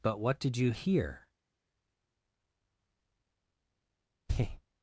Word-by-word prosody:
"But 110 -1 +1
what 125 +6 +1
did 130 -4 0
you 125 0 +4
hear?" 175 - 0
125 Hz, 60 wpm, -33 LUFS, 110-140 Hz, -, you